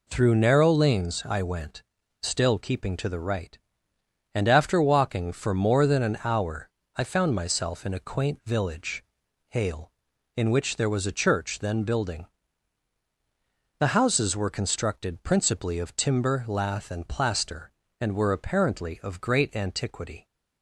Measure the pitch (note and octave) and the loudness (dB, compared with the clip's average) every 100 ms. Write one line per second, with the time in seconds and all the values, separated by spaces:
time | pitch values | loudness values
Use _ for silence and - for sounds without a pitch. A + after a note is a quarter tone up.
0 | _ - B2 A2+ A2+ C#3 D#3+ D3+ D3+ G#2+ | _ 2 4 6 6 6 6 6 4 2
1 | F2 - - G#2 F2+ F2 D#2 - _ _ | 0 -6 -4 -4 -2 -4 -8 -14 _ _
2 | _ _ - - B2+ G#2 - B2+ G2+ F2+ | _ _ -6 2 2 2 -2 -4 -2 -4
3 | G2 F2 F2 G2 E2+ - _ _ _ _ | -4 -4 -4 -4 -6 -20 _ _ _ _
4 | _ _ _ G#2+ G#2 C#3 - F#3 C#3+ C#3+ | _ _ _ 0 6 6 6 2 4 4
5 | C3 F#2+ F2 - A2 F#2+ G2+ C3 C#3+ C#3 | 2 -2 -6 -4 -2 2 4 4 4 2
6 | A#2 A2 A#2 A2+ F2 D#2 - _ _ - | 0 -2 -2 0 -2 -6 -14 _ _ -6
7 | B2+ F#3 F3+ G#2 E2+ - E2+ F2 G2+ F#2+ | -2 0 0 0 -2 -4 -4 -6 -6 -6
8 | - - C#3+ D3 A2 A#2 F#2+ D#2+ - - | -4 -2 -2 -4 -4 -2 -2 -6 -10 -10
9 | _ _ _ _ _ B2 F#2+ D#2 D#2+ _ | _ _ _ _ _ -2 -2 -4 -14 _
10 | _ _ _ - A2+ B2 - - A2 G#2 | _ _ _ 0 2 2 0 -2 0 0
11 | G2 - F#3+ G#2+ - - G#2 A2 G#2+ A#2 | -2 0 2 2 -2 -6 -2 -2 0 -2
12 | F#2+ E2 F2 _ _ _ _ _ _ _ | -2 -8 -14 _ _ _ _ _ _ _
13 | _ _ _ _ _ _ _ _ C#3+ G3 | _ _ _ _ _ _ _ _ 2 4
14 | B3+ - G#2 G2+ G2+ - G2 - A2 - | 2 2 0 0 -4 -2 -4 -2 -4 -4
15 | F#2+ F2 - F#3+ - - F2+ F2 F2 - | -8 -8 0 2 2 -2 -4 -4 -4 -2
16 | C#3+ B2+ B2 C3+ A2+ G2+ G2+ G2+ - F2 | 0 0 0 -2 -4 -4 -2 -6 -8 -10
17 | E2+ - B2+ G2+ - D#2+ - _ _ _ | -8 -2 0 0 -4 -10 -16 _ _ _
18 | A2+ G2 G#2 F#2+ - F#3+ F3 G#2 E2+ D#2+ | -4 0 2 0 0 0 0 0 -8 -8
19 | G2+ F2+ - B2+ C#3+ A2 F#2+ - A#2+ - | -10 -8 0 0 0 -2 -4 -4 -8 -8
20 | E2 D#2 _ _ _ _ | -12 -12 _ _ _ _